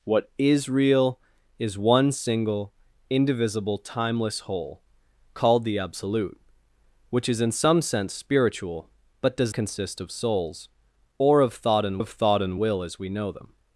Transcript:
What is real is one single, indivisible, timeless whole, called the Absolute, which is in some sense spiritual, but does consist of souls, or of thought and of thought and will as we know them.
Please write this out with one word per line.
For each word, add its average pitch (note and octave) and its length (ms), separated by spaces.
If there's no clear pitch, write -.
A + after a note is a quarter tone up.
What G#2+ 340
is C#3+ 300
real C3 520
is G#2 180
one B2 340
single, G#2+ 640
indivisible, A#2 680
timeless A#2 640
whole, E2 400
called A#2 300
the G#2+ 140
Absolute, G2 640
which B2 200
is A#2 120
in A2+ 100
some D#3+ 300
sense G#2 320
spiritual, G2+ 760
but C3 160
does A#2 160
consist G2+ 480
of F2+ 100
souls, F#2 600
or C#3+ 240
of B2 120
thought G#2+ 320
and F#2+ 160
of F#2 120
thought G#2 340
and F#2 160
will G#2 240
as E2+ 160
we F#2+ 100
know G2+ 220
them. - 200